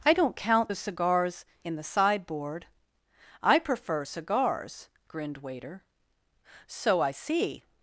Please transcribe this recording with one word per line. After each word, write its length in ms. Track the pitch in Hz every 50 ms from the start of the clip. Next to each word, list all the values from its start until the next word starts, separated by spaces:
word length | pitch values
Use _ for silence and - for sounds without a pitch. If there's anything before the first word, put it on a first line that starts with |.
| -
I 100 | 294 330
don't 220 | 370 339 240 -
count 360 | - - 214 226 226 226
the 100 | - 202
cigars 680 | - - 214 180 165 175 180 180 180 180 180 175 - - _ _ _ _
in 120 | 170 165
the 80 | 151 147
sideboard." 800 | - - 202 196 202 208 202 180 - 160 151 143 147 151 170 - _ _ _ _ _ _ _ _ _ _ _ - - - -
"I 160 | - 185 240 330
prefer 460 | 330 - 254 220 - - 165 151 143
cigars," 840 | - - 170 160 - 196 247 269 202 127 - - 113 - - - _ _ _ _ _
grinned 300 | - 160 151 147 147 139
waiter. 460 | 139 135 131 123 117 135 180 190 _ _ _ _ _ _ _ _ _ _ _ _ _ - - - -
"So 340 | _ - - - 226 190 175
I 100 | 151 139
see. 540 | 139 - - - 311 339 247 151 127 - _ _ _ _